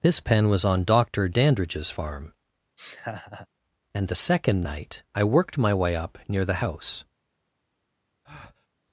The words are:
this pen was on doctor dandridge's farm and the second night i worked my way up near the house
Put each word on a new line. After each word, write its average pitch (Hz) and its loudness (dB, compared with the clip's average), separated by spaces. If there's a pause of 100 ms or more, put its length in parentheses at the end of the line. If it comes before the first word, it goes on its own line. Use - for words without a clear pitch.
this 170 2
pen 107 4
was 98 2
on 92 2
doctor 110 2
dandridge's 110 0
farm 73 -8 (1600)
and 98 -2
the - -2
second 110 2
night 76 -8 (120)
i 104 0
worked 117 2
my 107 4
way 87 2
up 82 -6 (120)
near 95 0
the 92 -2
house - -6 (1900)